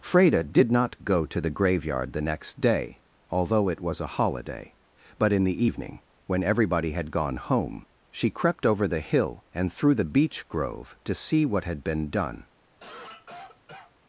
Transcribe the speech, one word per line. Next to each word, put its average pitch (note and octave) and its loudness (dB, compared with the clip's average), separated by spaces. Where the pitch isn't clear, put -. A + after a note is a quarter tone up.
Freda D3+ 4
did A2 4
not B2 2
go F2 2
to - -4
the D#2 -2
graveyard D2 0
the D#2 -2
next D2+ -6
day, F2 0
although F#2+ 0
it E2+ -2
was E2+ -4
a - -6
holiday. C2 -4
But G#2+ 4
in G2 4
the F#2 2
evening, - -2
when F#2 0
everybody F2 2
had D#2 -4
gone D2 -2
home, B1+ -2
she - 0
crept - -2
over G#2+ 2
the E2 0
hill D#2+ 0
and F2+ 0
through D3 2
the F2+ 0
beech D3 0
grove B1 -6
to - -4
see D#3 0
what G2+ 0
had D#2+ -4
been D#2 0
done. C2 -4